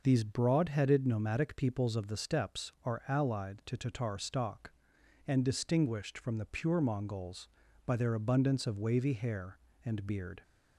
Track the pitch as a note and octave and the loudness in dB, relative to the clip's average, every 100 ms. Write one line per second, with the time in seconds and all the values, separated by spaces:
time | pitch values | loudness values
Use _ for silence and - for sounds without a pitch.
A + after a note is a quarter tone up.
0 | C3+ B2 G#2+ - A#2+ C#3 F3 D3 C3+ C#3+ | 6 4 4 2 4 4 2 2 4 4
1 | C3 A2 G#2+ A#2 D3+ - C3 C3 B2 A2+ | 4 0 0 0 -2 0 -2 0 0 0
2 | G#2 G#2+ - D#3 G2 - - _ B2+ A#2 | -4 -8 -2 -2 -2 -8 -12 _ -6 -6
3 | - C#3 C#3 G#2+ F#2+ G2+ - A#2+ A#2+ - | -2 0 0 -2 -6 -10 -10 -6 -6 -4
4 | A#2 G2 - C3+ A2+ - - _ _ _ | -4 -4 -4 -2 -4 -6 -18 _ _ _
5 | - _ - C3 C3 - - E3 C#3+ A2 | -20 _ 0 2 2 0 0 2 2 0
6 | - - - A2 G#2 - E3 F3 C3 G2+ | -8 -10 -6 -6 -6 -4 0 2 2 0
7 | G2+ G2+ F2+ F#2+ - _ - - - A#2+ | -4 -6 -8 -12 -18 _ -20 -12 -4 0
8 | A#2+ A2+ G#2+ B2+ C3+ C3+ B2+ G2+ A2 B2 | 2 0 2 4 4 2 0 -2 2 2
9 | C3+ A2 A#2+ G#2 F#2 - - _ A#2 G#2+ | 2 -2 -4 -4 -8 -14 -20 _ -6 -4
10 | G2+ G2+ F2+ F2+ - _ _ | -4 -4 -6 -12 -18 _ _